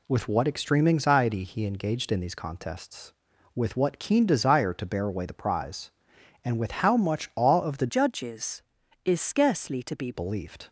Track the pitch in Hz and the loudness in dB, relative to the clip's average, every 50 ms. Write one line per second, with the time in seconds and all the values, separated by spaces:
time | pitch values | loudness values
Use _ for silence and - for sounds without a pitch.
0 | _ - 135 113 - - 107 117 131 156 165 - - - 147 143 151 165 165 151 | _ 0 0 0 0 2 2 2 2 2 -2 -4 0 2 4 4 6 4 4 4
1 | - 147 143 139 123 113 107 95 92 - - 110 107 101 101 101 - 107 113 123 | 4 4 4 4 4 2 0 -2 -6 -6 -6 -4 -4 -4 -4 -4 -2 -2 -2 -2
2 | - - 110 95 90 87 - - - 82 82 85 - - 80 - - - - - | -2 -2 -2 -2 -2 -6 -8 -8 -8 -8 -8 -8 -8 -10 -10 -10 -14 -18 -20 -20
3 | - - _ _ _ _ _ _ _ _ _ 127 117 107 - 127 135 143 - _ | -20 -20 _ _ _ _ _ _ _ _ _ -2 -2 -2 0 0 0 0 -2 _
4 | - - 208 233 233 196 160 113 - 131 147 151 113 92 87 - 104 92 - 98 | -2 2 2 2 4 4 2 2 4 4 4 4 4 0 -2 -4 -6 -4 -2 -2
5 | 101 104 90 92 90 82 - - - 107 90 82 67 71 - - - - _ _ | -2 -2 -2 -4 -6 -6 -8 -6 -4 -2 -2 -2 -4 -8 -12 -14 -16 -18 _ _
6 | _ _ _ _ - _ _ _ _ 123 120 113 117 110 - - - 196 240 240 | _ _ _ _ -20 _ _ _ _ -4 -2 -2 -2 -4 -4 0 2 4 4 4
7 | 202 165 156 - - - _ 113 120 131 156 175 170 156 139 - 135 120 - 254 | 2 2 0 -2 -6 -8 _ 2 4 6 6 4 2 -2 -2 -2 -2 0 2 2
8 | - 139 - - 127 120 113 110 - - - - _ _ _ _ _ _ _ _ | 2 2 0 -4 -10 -10 -10 -10 -10 -10 -12 -12 _ _ _ _ _ _ _ _
9 | _ 185 180 165 - - - - - - - - - - 139 127 123 - 151 - | _ 0 0 0 -2 -4 2 2 2 2 2 -2 -6 -6 -8 -8 -6 -8 -8 -6
10 | 139 123 - - 85 92 107 101 80 78 - - - - | -6 -8 -6 -6 -4 -4 -4 -4 -6 -8 -14 -18 -20 -18